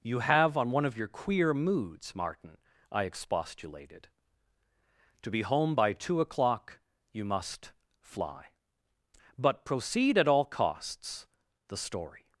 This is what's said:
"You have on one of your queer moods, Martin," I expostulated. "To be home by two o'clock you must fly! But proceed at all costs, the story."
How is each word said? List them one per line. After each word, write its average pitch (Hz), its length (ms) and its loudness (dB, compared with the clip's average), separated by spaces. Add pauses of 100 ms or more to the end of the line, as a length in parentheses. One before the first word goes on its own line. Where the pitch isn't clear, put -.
"You 120 160 -2
have 151 380 4
on 120 140 0
one 143 140 2
of 123 120 -2
your 110 100 -4
queer 175 460 0
moods, 139 600 -2
Martin," 82 420 -6 (340)
I 101 120 0
expostulated. 78 1040 -8 (1120)
"To - 80 -6
be 110 140 0
home 147 320 0
by 107 180 4
two 170 280 -2
o'clock 123 580 -2 (320)
you 107 120 -6
must - 500 -6 (280)
fly! 76 480 -8 (880)
But 131 260 2
proceed 220 540 0
at 160 100 6
all 143 180 6
costs, - 840 -4 (400)
the 98 100 -8
story." - 480 -10 (160)